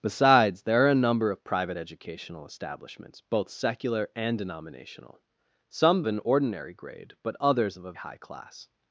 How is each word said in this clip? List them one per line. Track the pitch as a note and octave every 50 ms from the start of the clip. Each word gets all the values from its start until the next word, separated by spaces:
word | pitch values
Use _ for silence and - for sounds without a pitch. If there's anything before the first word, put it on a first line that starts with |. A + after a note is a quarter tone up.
Besides, | - G#2+ - - C3+ C3+ C3+ B2 A2+ G#2 F2+ F#2 _
there | A2 A2 A#2+ C3+
are | C#3+
a | C#3+
number | C3 B2+ A#2 A#2+ A2+ A2 G#2+
of | G2 - _
private | - G2+ F#2 F#2 F2 F2+
educational | F2 E2 D#2+ E2 _ - - D#2+ D#2 - - E2+ D#2+ D2+
establishments, | D2 - - F2 D2+ C#2+ - - - - - - - - -
both | _ _ A2+ G#2+ F#2+ -
secular | - - - A#2 A2+ _ - B2 A#2 A2 G#2 - _
and | A2+ A2+ A2+ A#2 G#2
denominational, | G2 F#2 E2+ D#2+ D#2+ D#2+ C#2 B1+ - - - - - - - _ _ _ _ _ _ _ _ _ _ _
some | - - D#3+ E3 F#3 F#3+ D#3
an | A2+ G#2+ G#2 -
ordinary | A2+ C3 C#3+ C#3+ B2 G2+ E2 C#2+ D2+
grade, | F2 - - C#2 - - - - - _
but | _ A2+ - -
others | C#3+ C#3+ C3+ B2 A2 G2+ F2+
of | F#2 F2
a | F#2 E2+
high | - - D2 -
class. | - - - C#2+ C2 - - - - - _ _ _ _ _